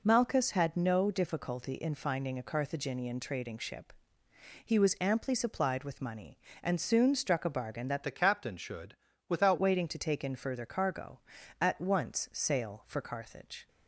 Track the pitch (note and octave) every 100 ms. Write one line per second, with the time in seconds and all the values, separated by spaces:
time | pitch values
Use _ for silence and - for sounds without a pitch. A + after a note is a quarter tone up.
0 | G#3 A#3 A#3+ C4 A#3+ F#3+ E3 F3 F3+ F#3
1 | G3+ F#3+ F3 D3+ - B2+ - - D#3+ D3
2 | D3+ C3+ C3+ B2+ B2 D3+ C#3+ - C3+ B2+
3 | B2 B2 - C3 A#2+ A2+ - A#2 - -
4 | _ _ _ _ - - - A3 G3 -
5 | F#3 A3+ - B3+ A3+ - C#3 C3 C#3 -
6 | B2+ A2 E2+ - - - - F3 - A#3
7 | B3+ C#4+ - E3 E3 C#3 A2+ A2+ B2+ C#3+
8 | D3 - F#3 G#3 A#2+ F2+ - F2+ E2+ -
9 | _ _ _ E3+ G3+ F#3 F#3+ F#3 E3+ D3
10 | D#3+ D3+ C3+ C3 C3+ B2 A#2 - F#3+ -
11 | - - _ - - - F3+ - F#3 F#3+
12 | A2 - - - - C#3 A2 G#2 - D3
13 | - A#2 A#2 - - - - _